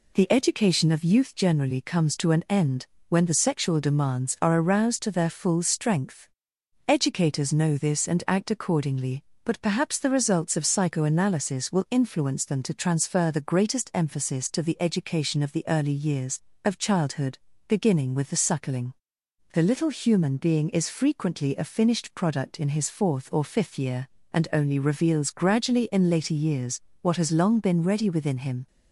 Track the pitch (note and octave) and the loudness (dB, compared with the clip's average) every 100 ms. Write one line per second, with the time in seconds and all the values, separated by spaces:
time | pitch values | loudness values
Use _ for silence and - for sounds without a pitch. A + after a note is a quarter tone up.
0 | _ - F#3 B3 E4+ - G#3 D#3+ D#3+ D#3+ | _ 0 4 4 2 2 2 4 2 2
1 | E3+ A3+ C4 - F#3 D#3 C3+ B2+ - F3 | 4 2 2 0 2 2 0 -2 -2 0
2 | D#3 - E3+ D#3+ - G3+ D3 B2+ - - | 0 0 2 0 2 0 2 -2 -6 -20
3 | - E3+ F3 D3+ C4 C#4 - D#3+ C#3+ D3 | 0 2 2 2 0 0 0 0 2 0
4 | C#3 B2+ C3 - E3+ E3 E3 G3+ A3+ A#3+ | 0 -2 -4 0 2 2 2 2 2 -2
5 | A3 F3+ E3 - F#3 E3 E3+ - A#3+ E3 | -4 0 -2 -2 0 0 0 -2 0 -2
6 | C3 - - _ _ _ _ _ - D4 | -2 -12 -20 _ _ _ _ _ 0 2
7 | D4 - E3 - C#3 D3+ D#3+ C#3+ D3+ D3+ | 2 2 0 0 0 2 2 2 0 -2
8 | - E3+ - F#3+ - G#3+ - D#3+ C#3+ C3+ | 0 -2 0 -2 -2 -6 0 0 0 -2
9 | B2+ C3 _ - - - G#3+ G#3 D4+ - | -4 -6 _ -10 -6 -2 -2 0 -2 -2
10 | C#4 C4 A3+ F3+ D#3 E3+ D3+ - F3 - | 0 0 2 0 0 -4 -2 0 0 0
11 | D3+ D#3+ G3+ D#3+ - C3 - F3+ F#3 B3+ | 2 2 2 0 -2 -6 -2 -2 0 0
12 | B3 - C#3 C3+ - C#3 B2+ - F3+ E3 | 0 -2 -2 -4 -4 -4 -4 -4 -2 0
13 | - F#3+ E3 D#3 C#3+ F3 G#3+ B3+ - F3+ | 0 0 0 0 0 0 0 -2 -4 -2
14 | D#3 C#3+ - C3 - - D#3+ D#3+ F3 F3+ | -2 -4 -4 -4 -4 -4 -2 -2 -2 -4
15 | - E3 C#3+ D3 C#3+ D#3+ - D#3+ D3 C#3+ | -4 -4 -2 -2 -2 -4 -2 0 0 -2
16 | D3+ C#3 C3 - - - G#3 F#3+ - F#3+ | -2 -2 -4 -8 -12 -4 -4 -2 0 0
17 | C#3+ - C3+ - - - - G#3+ A#3 E3+ | 0 -2 -4 -4 -20 -20 -2 2 4 2
18 | B2+ C3 C#3 D#3+ - D3+ - B2+ B2 - | 2 -2 -2 -2 -2 -2 -2 -6 -6 -10
19 | _ _ _ _ _ E3+ E3+ B3+ D#4+ B3 | _ _ _ _ _ 0 2 2 -2 0
20 | A#3 G#3 D3+ C3+ E3+ D#3 D3+ E3+ - - | 2 2 2 0 0 2 0 -2 -4 0
21 | C#4 - F#3+ - C#3 C#3 D#3 - A3+ A#3 | -2 0 -4 -2 -4 -2 -4 0 2 2
22 | - - E3+ C#3 C3 - D3 D3+ C#3+ - | -6 -4 -2 -2 -6 -4 -2 -2 -4 -2
23 | F#3+ C3+ - D#3+ C#3+ - F#3 - C3 B2 | 0 0 -2 -4 -2 -2 -4 -4 -4 -4
24 | C3 - - E3+ D#3+ D#3 C#3+ C#3 C#3+ D3 | -8 -16 -4 -2 0 0 0 0 0 0
25 | E3 D#3+ C#3+ - F3 A3+ A#3+ B3 A#3 G3 | 2 2 -2 0 2 2 2 0 2 2
26 | F3 E3+ - D#3 D#3 C#3 B2 - - - | 2 2 0 -2 0 -2 -4 -8 -14 -6
27 | F3+ F3 D#3 D#3+ F#3 A3+ G3+ E3+ E3+ G#3 | -2 0 0 2 4 2 2 2 2 0
28 | G#3+ E3 D3 C3 C#3 B2 C3 _ _ | 0 0 -2 -4 -4 -8 -10 _ _